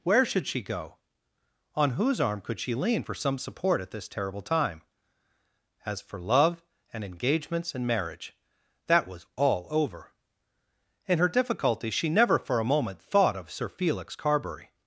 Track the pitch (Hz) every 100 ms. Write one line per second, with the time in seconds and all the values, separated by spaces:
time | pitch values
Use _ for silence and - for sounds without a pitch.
0 | 170 226 254 185 139 131 101 95 78 _
1 | _ _ _ _ _ _ _ - 143 127
2 | 247 214 120 104 - 110 - 120 196 208
3 | 110 101 143 135 - - 190 143 92 107
4 | - - 98 98 95 160 127 80 _ _
5 | _ _ _ _ _ _ _ _ - 101
6 | - 95 90 127 160 170 _ _ _ 113
7 | 101 85 123 156 - 170 170 127 123 113
8 | 85 80 - _ _ _ _ _ - 170
9 | 95 87 - - 139 92 87 156 139 85
10 | - _ _ _ _ _ _ _ _ _
11 | - 175 175 240 254 - 131 113 113 -
12 | 160 175 226 151 - 120 113 147 113 95
13 | _ 202 160 95 87 - 120 - 180 104
14 | 85 - 151 147 92 76 - _